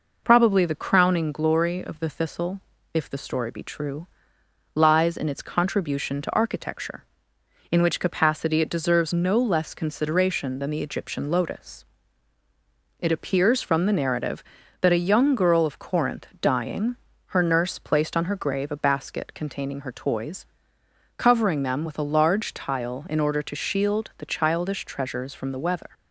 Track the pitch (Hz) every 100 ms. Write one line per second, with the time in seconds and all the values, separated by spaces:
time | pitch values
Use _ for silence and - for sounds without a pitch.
0 | _ _ - 240 233 196 170 151 - 190
1 | 180 180 156 147 156 160 170 180 - 160
2 | 160 - 165 - 175 190 _ _ _ 165
3 | - 135 - 127 117 107 107 - 147 143
4 | 175 _ _ _ _ _ _ - 160 156
5 | 170 165 156 - - - 180 208 156 139
6 | - 143 - - 226 - - - - -
7 | _ _ _ _ _ _ _ 175 170 -
8 | 175 - 156 151 160 156 160 170 170 170
9 | 160 175 180 220 247 165 160 - 156 -
10 | 151 170 185 - 135 131 143 151 151 -
11 | - - 143 170 175 - - - _ _
12 | _ _ _ _ _ _ _ _ _ _
13 | 170 160 - 185 190 247 - 165 190 196
14 | 135 120 131 156 - - - _ 180 175
15 | 175 214 277 254 175 165 156 - - 175
16 | 131 - - - 147 127 120 - 226 240
17 | _ _ _ 185 170 165 175 - - 151
18 | 160 170 170 196 147 135 143 147 143 139
19 | - 143 - - 151 - 139 139 135 -
20 | 143 110 123 190 - _ _ _ _ _
21 | _ - 240 233 214 151 135 135 160 -
22 | 147 156 156 208 - - - 131 120 127
23 | 147 156 147 147 - 151 - 196 202 208
24 | 220 - - - 156 170 175 196 - -
25 | 131 127 131 - 135 131 160 180 - _
26 | _